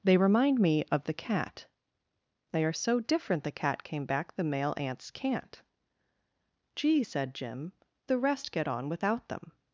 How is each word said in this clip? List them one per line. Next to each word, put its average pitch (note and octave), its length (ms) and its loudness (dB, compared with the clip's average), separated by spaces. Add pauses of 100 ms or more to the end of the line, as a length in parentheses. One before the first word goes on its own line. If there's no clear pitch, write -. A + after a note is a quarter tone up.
They F#3 140 6
remind A#3 420 6
me D#3+ 320 4
of D3 120 0
the D#3+ 100 -4
cat - 540 -6 (840)
they D#3+ 140 0
are D#3+ 80 0
so A#3+ 260 0
different A3+ 440 -2
the D3+ 80 -4
cat C#3+ 320 -2
came D3 220 -6
back C3+ 300 -4
the F#3 80 -2
male C#3+ 340 0
ants C3 340 -6
can't." - 500 -6 (1120)
"Gee," D4+ 280 2
said C3+ 340 -2
Jim, C3 380 -8 (320)
"the B3+ 120 0
rest C4+ 340 -2
get D#3 160 -2
on C3 220 -4
without G3+ 400 -2
them?" - 220 -10 (240)